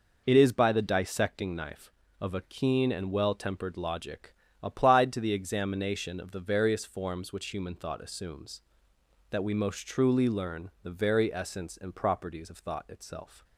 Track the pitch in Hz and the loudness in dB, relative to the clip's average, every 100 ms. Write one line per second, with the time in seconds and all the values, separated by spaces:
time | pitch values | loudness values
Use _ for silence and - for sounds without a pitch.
0 | _ _ - 131 139 117 117 110 104 95 | _ _ 6 8 8 6 4 4 2 0
1 | 92 - 107 - 98 85 76 - - _ | 0 -2 -2 -2 -6 -4 -8 -12 -20 _
2 | _ _ 98 92 - - 135 131 127 90 | _ _ -6 -6 -8 -2 2 4 2 0
3 | 95 98 104 101 98 95 92 87 85 85 | -2 2 2 0 -4 -4 -6 -4 -4 -4
4 | 76 - - _ _ _ - - 131 127 | -8 -14 -18 _ _ _ -10 4 8 8
5 | 131 123 110 101 95 107 98 98 98 101 | 6 0 -2 -2 -2 -2 -2 -2 -2 -4
6 | - 92 95 95 92 104 110 107 - 98 | -6 -10 -10 -10 -2 2 2 0 -4 -6
7 | 95 90 90 98 - 101 90 85 82 65 | -4 -6 -8 -10 -8 -6 -6 -8 -8 -8
8 | - - 90 73 - - _ _ _ _ | -10 -10 -10 -10 -14 -18 _ _ _ _
9 | _ _ _ 104 101 104 101 - - - | _ _ _ -4 -2 0 -2 -4 -8 2
10 | 131 127 123 101 92 82 90 _ 92 87 | 4 4 2 0 -4 -8 -12 _ -14 -2
11 | 104 110 110 90 92 98 85 - 92 - | 2 4 2 -2 -8 -8 -10 -10 -14 -2
12 | 104 90 90 80 80 87 - 78 - - | 0 0 -4 -12 -14 -12 -8 -8 -8 -18
13 | - 80 - - _ | -12 -14 -14 -20 _